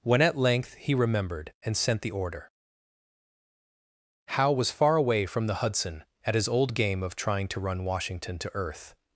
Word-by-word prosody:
When 125 +3 +5
at 160 -2 +5
length 125 -1 +2
he 145 - -1
remembered, 100 -10 -1
and 110 -2 -1
sent 115 -1 +2
the - - -4
order, 95 -4 -6 1.8
Howe 135 +1 +3
was 125 -5 +2
far 150 +1 +4
away 120 -10 +3
from 110 +5 -2
the 105 - -1
Hudson, 95 -7 -2 0.2
at 110 - +1
his 110 -2 +3
old 125 +1 +2
game 100 -5 0
of 90 0 -5
trying 100 -2 -1
to - - -4
run 95 -1 -4
Washington 90 -1 -4
to - - -6
earth. - - -7
110 Hz, 175 wpm, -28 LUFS, 95-125 Hz, 1.8 s, When